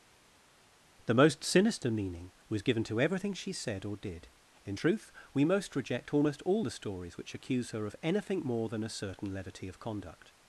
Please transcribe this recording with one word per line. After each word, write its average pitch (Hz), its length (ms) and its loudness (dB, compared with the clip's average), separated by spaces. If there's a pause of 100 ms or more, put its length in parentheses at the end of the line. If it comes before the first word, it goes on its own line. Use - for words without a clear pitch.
(1080)
The 117 80 2
most 143 280 8
sinister 185 480 4
meaning 92 420 -4 (160)
was 107 140 0
given 110 220 2
to 110 160 0
everything 185 320 2
she 185 200 -8
said 101 320 -6
or 104 120 -4
did. 87 320 -10 (360)
In 98 120 -4
truth, 170 380 0 (200)
we 139 120 4
most 190 300 2
reject 123 380 -4
almost 147 300 2
all 202 220 2
the 123 80 -2
stories 90 460 -8
which - 180 -12
accuse 123 360 -2
her 107 140 -4
of 104 180 -8
anything 190 420 -2
more 117 240 -2
than 107 140 -4
a 110 60 -4
certain 98 440 -6
levity 95 340 -10
of 92 120 -12
conduct. 98 540 -10 (160)